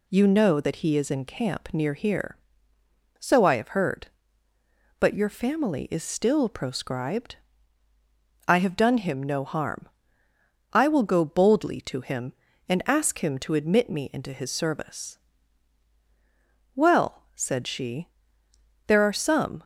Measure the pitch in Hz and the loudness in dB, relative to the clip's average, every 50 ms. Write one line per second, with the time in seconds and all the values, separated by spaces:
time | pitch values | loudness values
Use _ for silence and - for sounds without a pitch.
0 | _ _ 190 190 202 202 190 208 220 202 156 147 143 - - - - 160 147 147 | _ _ 2 4 6 6 6 6 6 4 4 2 0 -2 -4 -2 -2 0 0 0
1 | 143 - 147 135 135 - - - 240 202 - - _ - - 156 151 147 143 - | 0 -2 -4 -6 -6 -10 -8 -6 -4 -4 -4 -6 _ -6 -4 -2 -2 -2 -4 -2
2 | - 208 196 - - - - _ _ _ _ _ _ _ _ _ _ _ _ _ | -2 -2 -2 -2 -4 -8 -12 _ _ _ _ _ _ _ _ _ _ _ _ _
3 | _ _ _ _ - - 302 254 196 165 135 110 120 - - 196 185 143 - - | _ _ _ _ 0 4 4 6 6 6 4 2 -2 -2 -2 0 0 0 -2 -6
4 | - - _ _ _ _ _ _ _ _ _ _ _ _ _ _ _ _ _ _ | -10 -20 _ _ _ _ _ _ _ _ _ _ _ _ _ _ _ _ _ _
5 | 208 165 - 190 208 208 - - - 247 302 330 302 208 151 - - - - 165 | 2 2 2 2 -4 -4 -4 -4 -4 -4 -2 -2 -2 -4 -4 -6 -6 -6 -6 -6
6 | - - - - - 220 294 311 262 208 _ - - 127 131 - - - 131 127 | -6 -8 -8 -2 0 2 2 2 0 0 _ -6 -8 -6 -6 -8 -8 -6 -6 -6
7 | 127 135 185 240 - - - _ _ _ _ _ _ _ _ _ _ _ _ _ | -4 -4 -6 -6 -8 -10 -20 _ _ _ _ _ _ _ _ _ _ _ _ _
8 | _ _ _ _ _ _ _ _ _ - 175 180 185 196 175 - 220 240 254 240 | _ _ _ _ _ _ _ _ _ 0 2 2 2 -2 2 2 2 2 2 0
9 | 190 175 139 131 135 139 143 139 135 - - 160 147 113 - - - _ _ _ | -2 -4 -4 -4 -4 -4 -4 -4 -4 -4 -4 -4 -4 -4 -6 -8 -12 _ _ _
10 | _ _ _ _ _ _ _ _ _ _ _ _ _ _ - 208 262 302 302 294 | _ _ _ _ _ _ _ _ _ _ _ _ _ _ 2 2 2 4 2 2
11 | 220 - 190 175 165 151 _ 180 185 208 220 - - - - - - - - 131 | 2 2 2 2 0 2 _ 4 6 6 4 4 0 -6 -8 -10 -12 -10 -10 -10
12 | 123 - 139 120 120 135 _ _ _ _ _ _ _ - 185 180 - - 269 311 | -6 -6 -6 -6 -6 -10 _ _ _ _ _ _ _ -2 -2 -2 0 0 0 0
13 | 302 - - - - 156 135 131 - - 160 151 147 160 185 247 - - - 151 | 0 -2 -4 -2 -4 -4 -4 -4 -4 -2 -2 -2 0 2 2 2 2 0 -6 -8
14 | 135 - - 139 131 139 131 - 135 123 - - 175 160 151 - - - - - | -8 -8 -10 -12 -10 -12 -10 -10 -8 -8 -6 -4 -4 -4 -4 -6 -10 -14 -14 -16
15 | - - - _ _ _ _ _ _ _ _ _ _ _ _ _ _ _ _ _ | -16 -16 -16 _ _ _ _ _ _ _ _ _ _ _ _ _ _ _ _ _
16 | _ _ _ _ _ _ _ _ _ _ _ _ _ _ _ 254 302 339 339 233 | _ _ _ _ _ _ _ _ _ _ _ _ _ _ _ 2 4 4 6 4
17 | - - - _ _ _ _ - - - 139 127 123 - - - 135 120 117 143 | 2 0 -4 _ _ _ _ -10 -4 -4 -4 -4 -4 -6 -8 -6 -6 -6 -6 -8
18 | 170 _ _ _ _ _ _ _ _ _ _ _ _ _ _ _ _ - 214 208 | -10 _ _ _ _ _ _ _ _ _ _ _ _ _ _ _ _ 4 4 4
19 | 208 208 202 - - - 311 285 - - - 165 - | 4 2 0 -2 0 0 2 0 0 -2 -8 -12 -14